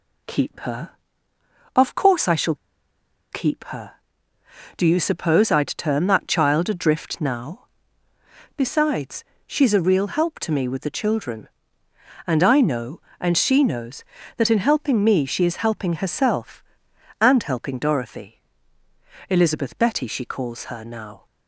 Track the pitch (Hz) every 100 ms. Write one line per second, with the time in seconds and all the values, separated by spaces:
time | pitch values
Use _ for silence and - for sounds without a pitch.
0 | _ _ - - 127 - - 117 165 _
1 | _ _ _ _ _ _ _ - 262 -
2 | 392 370 - 160 - 151 _ _ _ _
3 | _ _ _ - 151 - - 123 104 _
4 | _ _ _ _ _ - - - 170 175
5 | - 175 170 165 220 156 143 - 160 143
6 | 185 196 - - 147 151 175 180 160 156
7 | - - 147 120 127 185 _ _ _ _
8 | _ _ _ - - - 262 - 302 196
9 | 135 - _ _ _ - 190 202 170 185
10 | 196 - 330 - - 147 127 131 147 -
11 | 208 220 - 110 87 _ _ _ _ _
12 | - - - 160 185 285 208 120 117 165
13 | _ _ 175 170 - 269 254 123 117 -
14 | - - - - 233 220 220 302 - 226
15 | 208 196 135 - 175 - 220 220 202 170
16 | 185 - 262 143 - - _ _ _ _
17 | _ - 233 269 - 127 - 127 151 147
18 | 117 - 98 _ _ _ _ _ _ _
19 | _ - - 175 170 151 135 - 233 -
20 | 117 - 123 - 123 117 - 120 113 117
21 | 107 104 _ _